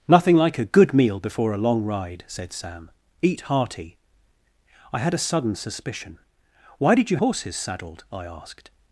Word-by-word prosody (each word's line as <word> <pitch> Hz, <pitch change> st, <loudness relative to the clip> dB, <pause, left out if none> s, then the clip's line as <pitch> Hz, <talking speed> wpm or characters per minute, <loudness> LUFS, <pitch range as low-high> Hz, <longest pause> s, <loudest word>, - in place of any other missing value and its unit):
"Nothing 175 Hz, +1 st, +7 dB
like 160 Hz, -1 st, +3 dB
a 115 Hz, -, -2 dB
good 195 Hz, -, +6 dB
meal 120 Hz, -7 st, +3 dB
before 110 Hz, +1 st, -3 dB
a -, -, -5 dB
long 115 Hz, +1 st, 0 dB
ride," 95 Hz, -4 st, -7 dB
said 90 Hz, 0 st, -11 dB
Sam. 85 Hz, -2 st, -12 dB, 0.3 s
"Eat 170 Hz, -1 st, +1 dB
hearty." 110 Hz, -, -4 dB, 0.9 s
I -, -, -4 dB
had 170 Hz, +1 st, -2 dB
a -, -, 0 dB
sudden 130 Hz, -, -1 dB
suspicion. -, -, -10 dB, 0.6 s
"Why 225 Hz, -, +4 dB
did 245 Hz, -5 st, +1 dB
you 180 Hz, -, +2 dB
horses 230 Hz, +3 st, -2 dB
saddled?" 90 Hz, -3 st, -9 dB
I 95 Hz, -2 st, -11 dB
asked. 85 Hz, -3 st, -17 dB
115 Hz, 170 wpm, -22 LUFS, -, 0.9 s, Nothing